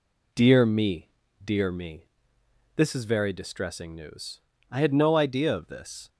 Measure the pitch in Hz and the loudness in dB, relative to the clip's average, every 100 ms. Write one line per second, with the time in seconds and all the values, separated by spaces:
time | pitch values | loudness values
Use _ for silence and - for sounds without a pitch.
0 | _ _ _ - 123 127 117 107 107 82 | _ _ _ 4 6 8 6 2 -2 -4
1 | _ _ _ _ 101 101 98 87 85 78 | _ _ _ _ -4 -2 -2 -4 -10 -14
2 | _ _ _ _ _ _ _ - 156 135 | _ _ _ _ _ _ _ 0 0 0
3 | 110 113 101 92 90 - 92 - 85 82 | -2 -2 -2 -6 -12 -8 -8 -8 -14 -14
4 | 78 - - - _ _ _ 127 151 139 | -16 -16 -16 -18 _ _ _ -2 2 4
5 | 156 160 147 127 156 98 - - - - | 4 4 0 -2 -2 -4 -8 -16 -16 -18
6 | - | -18